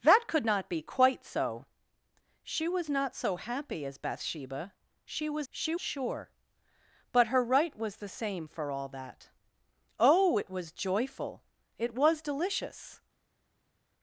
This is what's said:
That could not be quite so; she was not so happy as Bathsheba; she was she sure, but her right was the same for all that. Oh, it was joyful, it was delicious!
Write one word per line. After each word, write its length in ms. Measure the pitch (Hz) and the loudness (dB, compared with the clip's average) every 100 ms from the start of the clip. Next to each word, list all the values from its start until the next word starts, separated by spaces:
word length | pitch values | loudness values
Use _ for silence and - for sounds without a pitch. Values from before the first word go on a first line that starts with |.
That 200 | 269 440 - | 8 6 6
could 180 | 311 | 0
not 240 | 220 202 - | 2 0 0
be 120 | 165 | -6
quite 420 | - - 262 254 | -4 4 4 4
so; 420 | - 165 127 113 - _ _ _ _ _ _ _ | -6 -2 -2 -4 -12 _ _ _ _ _ _ _
she 260 | - - 330 | -8 -4 -2
was 220 | 359 311 | -2 0
not 260 | 277 277 | -2 -2
so 200 | - 233 | -2 -2
happy 500 | 180 - 247 294 175 | -2 -4 -4 -4 -6
as 140 | 139 135 | -6 -4
Bathsheba; 760 | 143 123 - 156 131 135 190 _ _ _ | -6 -4 -6 -8 -6 -6 -8 _ _ _
she 240 | - - 302 | -12 -6 -4
was 180 | 302 285 | -4 -6
she 260 | - - 339 | -6 -4 -4
sure, 520 | - 285 247 127 92 _ _ _ _ _ _ _ _ | -4 -4 -4 -4 -8 _ _ _ _ _ _ _ _
but 140 | 247 220 | 2 4
her 180 | 254 | 2
right 320 | 233 262 320 202 | 4 2 2 -2
was 200 | 220 - | -6 -6
the 120 | 202 | -12
same 380 | - 220 190 156 | -6 -4 -4 -6
for 240 | - 147 | -4 -4
all 180 | 139 139 | -2 -6
that. 400 | 135 131 - - _ _ _ _ _ _ - | -8 -10 -14 -20 _ _ _ _ _ _ 2
Oh, 400 | 247 349 381 226 | 4 6 4 2
it 100 | - | -2
was 240 | 185 165 | -8 -8
joyful, 680 | - 190 196 262 - 127 92 _ _ _ - | -6 -2 0 -2 -4 -8 -8 _ _ _ -6
it 180 | 233 | -4
was 280 | 226 294 320 | 4 4 4
delicious! 800 | - 277 339 - 170 - - - _ _ _ _ _ _ _ _ _ _ | -4 -2 -2 -2 -6 -10 -18 -20 _ _ _ _ _ _ _ _ _ _